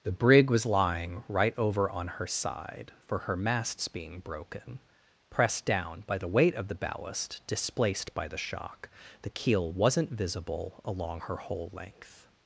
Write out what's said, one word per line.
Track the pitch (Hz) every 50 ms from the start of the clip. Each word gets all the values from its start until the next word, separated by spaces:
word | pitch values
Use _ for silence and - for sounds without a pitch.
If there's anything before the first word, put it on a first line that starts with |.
| _
The | 104
brig | 92 - 117 123 135 139 135 131
was | 120 113 110
lying | 117 101 98 95 87 85 85 85 85 87 101 -
right | - 104 92 101 117 - -
over | 110 107 98 101 98
on | 95 98 90 87
her | 87 - - 92
side, | - - - - 73 - - - - - - 117 - - -
for | _ - 107 -
her | - - 98
masts | 90 98 110 123 117 117 - - - -
being | - - 92 80 78 85 87
broken, | - - 80 76 - _ - - - - 123 - _ _ _ _ _ _ _ _ _ _
pressed | - - 123 110 - - _
down | - 107 92 87 85 82 95 101
by | - 101
the | 92 95
weight | 87 92 120 160 175 -
of | - 98 101
the | -
ballast | 87 - 78 78 78 - 87 - - - - - - _
displaced | - - - - - - - 120 101 92 - - - _
by | 82 82
the | 80 82
shock, | - - - - - - - - _ - - - - - - - -
the | - -
keel | _ - - 135 110 95 85 82
wasn't | 85 90 104 127 - 170 160 -
visible | - 107 98 85 - 82 82 - 82 82 82 82 - - -
along | 110 98 92 87 82 82 80
her | - - 92
whole | - - - 92 90 85 87
length. | 92 90 90 92 - - - - - - - _ _ _ _